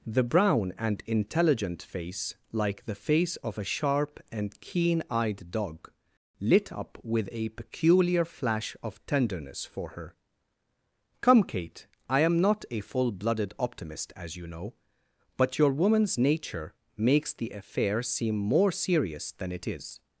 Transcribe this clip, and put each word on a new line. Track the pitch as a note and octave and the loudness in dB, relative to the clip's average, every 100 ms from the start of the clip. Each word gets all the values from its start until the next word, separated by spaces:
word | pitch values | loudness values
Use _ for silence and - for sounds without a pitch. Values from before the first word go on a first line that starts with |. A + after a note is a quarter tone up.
The | - A2+ | 0 0
brown | A#2+ D#3 G3+ C3+ F#2 - | 2 2 4 2 0 -2
and | A2+ G2+ | -2 -2
intelligent | - A2+ G#2 D#3+ E3+ B2+ F#2+ F2 | 0 -2 0 0 2 2 -2 -6
face, | - F2+ E2+ F#2 - - _ | -8 -8 -6 -6 -8 -10 _
like | A2 G#2 G2+ | -2 -2 -4
the | - | -8
face | G2+ - D#3 F3 - | -8 0 0 0 -4
of | A#2+ G#2 | -6 -6
a | |
sharp | G2 - C#3+ C#3+ D3 - - | -6 -2 0 0 -2 -6 -10
and | A2 G#2 - | -6 -6 -8
keen | - F3 E3+ E3 - | -4 0 2 0 0
eyed | A#2 A2+ G2+ F2 | 0 0 -2 -6
dog, | A2 F#2+ D#2+ - _ _ _ _ _ | -4 -4 -8 -18 _ _ _ _ _
lit | G#2 G3 - | 4 4 2
up | - G2+ - | -8 -8 -10
with | A2+ A2+ G2+ | -2 -2 -2
a | A#2 A2 | -4 -6
peculiar | - - - D#3+ F#3 F3 F3 | -6 -14 0 4 4 4 0
flash | E3 - A#2+ A2 - - | -2 -2 -2 -2 -4 -8
of | A2 - | -10 -10
tenderness | - C#3+ A#2+ F2+ C#2 - | -4 0 0 -2 -6 -10
for | - - E2+ | -8 -8 -8
her. | - E2 _ _ _ _ _ _ _ _ _ _ _ | -10 -14 _ _ _ _ _ _ _ _ _ _ _
"Come, | - B3 | 6 6
Kate, | - F#2+ E2+ - - _ - | 6 -4 -6 -14 -20 _ 0
I | C3+ | 2
am | D#3+ E3+ | 4 4
not | G3 G#3 - | 2 0 -4
a | A2+ | -6
full | - B2+ B2+ | -4 0 0
blooded | F#2+ G#2 A2 G2+ - | 0 -2 0 -2 -2
optimist, | B2+ - D#2+ D#2 - | -6 -4 -10 -8 -10
as | - E2+ | -10 -10
you | F2 E2+ | -8 -10
know, | E2 F#2 _ _ _ _ _ _ - | -8 -10 _ _ _ _ _ _ 0
but | B2+ - | 0 4
your | D3 | 2
woman's | C#3 G3 G#3+ G#3+ - | 4 4 4 2 2
nature | C3 D#3 - E2+ D#2+ _ _ - | 2 2 -2 -8 -8 _ _ 0
makes | A2+ D3 - | 2 4 2
the | - A2+ | -6 -6
affair | G2+ - - G#2 G#2+ | -8 -6 -2 0 0
seem | A#2+ - A2+ | -2 -2 0
more | G#2+ G2+ D3 G3+ | 0 2 4 4
serious | - - E3+ G2 D2 - | 2 0 2 0 -4 -10
than | - F#2 | -6 -6
it | F2+ - | -4 -6
is. | D#2+ - - _ _ | -6 -6 -8 _ _